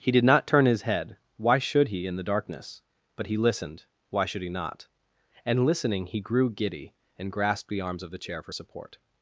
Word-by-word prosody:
He - - 0
did 125 -1 +6
not 135 +4 +7
turn 145 -2 +7
his 120 -4 +4
head. - - -3 0.2
Why 120 +4 +4
should 145 +1 +3
he 95 -2 -5
in 90 - -5
the 95 - -5
darkness? 100 +3 -5 0.3
But - - -6
he 110 - -2
listened 110 -9 -1 0.2
why - - +1
should 100 - -6
he 90 - -6
not? 90 0 -7 0.6
And 125 +1 +3
listening 120 - 0
he 105 +4 -4
grew 125 +5 +1
giddy 105 -3 -5 0.3
and 95 +1 -6
grasped 105 0 -1
the 100 -2 -3
arms 90 -1 -6
of 95 - -10
the 95 - -10
chair - - -8
for - - -13
support. - - -12
105 Hz, 215 wpm, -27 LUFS, 95-125 Hz, 0.6 s, not